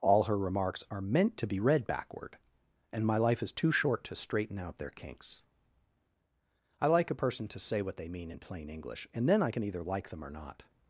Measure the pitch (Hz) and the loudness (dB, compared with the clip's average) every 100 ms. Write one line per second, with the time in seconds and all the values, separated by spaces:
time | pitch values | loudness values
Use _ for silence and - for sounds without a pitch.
0 | 101 104 107 104 95 98 95 - - 104 | 8 6 6 0 0 0 0 -2 -8 -6
1 | 95 139 214 - 101 98 117 156 104 76 | 2 4 4 0 -4 2 4 2 2 -6
2 | - - - - _ _ _ _ _ 110 | -6 -12 -12 -16 _ _ _ _ _ -2
3 | 110 110 117 117 104 - 165 151 147 113 | 2 4 4 2 -2 0 2 2 2 -2
4 | - - - 110 107 101 90 - 73 - | -4 -4 0 0 -2 -6 -8 -8 -10 -10
5 | 71 - - - _ _ _ _ _ _ | -14 -10 -10 -10 _ _ _ _ _ _
6 | _ _ _ _ _ _ _ _ 147 170 | _ _ _ _ _ _ _ _ 4 4
7 | 170 143 131 - 107 98 - 107 95 87 | 2 0 0 -2 -6 -4 -2 0 -2 -6
8 | 82 90 82 - - 90 76 80 62 - | -8 -8 -8 -12 -10 -10 -8 -10 -10 -12
9 | - 117 127 214 139 120 104 90 82 95 | -8 0 4 4 4 0 -2 -4 -4 -4
10 | - 82 73 76 73 - - _ | -4 -12 -10 -10 -12 -14 -20 _